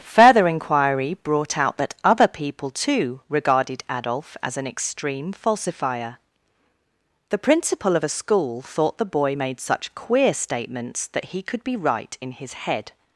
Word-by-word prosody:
Further 225 -4 +9
inquiry 145 -3 +1
brought 150 -5 -2
out - - +1
that - - -3
other - - +7
people, 145 -2 -7
too, 130 - -1
regarded 130 -3 +1
Adolf 125 +3 -5
as 125 - -4
an 135 -1 -4
extreme 140 +5 -4
falsifier. 170 - -3 1.1
The 205 - 0
principal 290 - +2
of 155 -1 +1
a 155 - -1
school 140 - -1
thought 155 +2 -1
the 230 - -1
boy 145 -7 0
made 130 -2 -4
such - - -3
queer 255 -3 +2
statements 120 -3 -5
that - - -5
he 185 +1 -8
could 240 +4 -7
be 255 -1 -3
right 155 -11 -2
in 130 0 -9
his 125 0 -13
head. - - -5
150 Hz, 155 wpm, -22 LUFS, 130-195 Hz, 1.1 s, Further